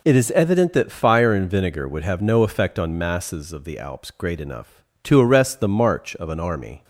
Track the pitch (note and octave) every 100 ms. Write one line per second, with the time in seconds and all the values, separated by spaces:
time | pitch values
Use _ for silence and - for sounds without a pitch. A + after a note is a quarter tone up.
0 | D#3+ C3 A#2 - E3 F3+ F3+ D3+ - -
1 | A#2+ A#2 A#2+ G2+ F#2 G2 F#2 D2+ C2+ D2+
2 | E2 F2 G#2 A#2 G#2+ - F#2 - E2 E2+
3 | E2+ F2 - E2 D2+ D#2 D#2 A#1+ C2+ C2
4 | - _ F2+ E2+ C#2+ A#1+ - _ _ _
5 | - C#3+ A#2+ C3 B2+ - G#2 G#2 A#2 E2+
6 | - - D#2+ D#2+ F2 D#2 A1 B1+